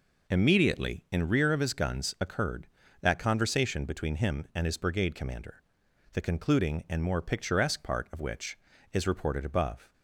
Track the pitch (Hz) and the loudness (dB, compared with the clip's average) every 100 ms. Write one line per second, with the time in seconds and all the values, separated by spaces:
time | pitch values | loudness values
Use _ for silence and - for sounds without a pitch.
0 | _ _ _ 92 117 202 147 - 64 76 | _ _ _ 4 6 6 4 2 -4 -6
1 | _ 90 82 123 151 151 139 - 67 64 | _ -2 2 2 2 0 -2 -2 -2 -2
2 | - - 92 - 90 62 - _ _ _ | -6 -4 -6 -2 -4 -4 -12 _ _ _
3 | 87 87 113 110 113 - 127 76 71 - | 0 2 2 2 2 0 0 -2 -4 -4
4 | 80 78 104 71 - 87 82 - 92 92 | -4 0 0 -2 -4 -2 -2 0 -2 0
5 | 92 - 65 60 - - _ _ _ _ | -2 -2 -8 -8 -12 -18 _ _ _ _
6 | _ - - 85 - 147 82 78 - 82 | _ -4 -2 -2 4 4 4 -2 -2 -2
7 | 85 90 - 117 - 92 143 - - 62 | 0 0 -2 -4 0 2 2 -2 -2 -4
8 | - - 73 55 - - _ - _ 98 | -4 -6 -6 -6 -10 -12 _ -20 _ 0
9 | 92 87 78 69 71 87 67 55 - _ | 0 0 0 -2 0 0 0 -4 -18 _